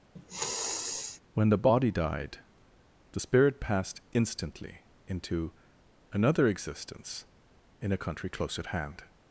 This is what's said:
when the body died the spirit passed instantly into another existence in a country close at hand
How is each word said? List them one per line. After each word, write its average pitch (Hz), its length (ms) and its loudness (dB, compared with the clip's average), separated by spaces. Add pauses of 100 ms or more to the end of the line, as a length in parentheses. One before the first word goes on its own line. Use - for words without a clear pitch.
(1300)
when 110 160 4
the 104 80 8
body 120 360 4
died 78 460 -4 (720)
the - 80 -4
spirit 131 420 4
passed - 400 -2 (120)
instantly - 680 -2 (260)
into 85 480 -4 (560)
another 127 360 4
existence - 800 -4 (540)
in 101 120 -2
a 95 60 0
country 87 320 -6
close - 300 -6
at 82 80 -8
hand 80 360 -6 (280)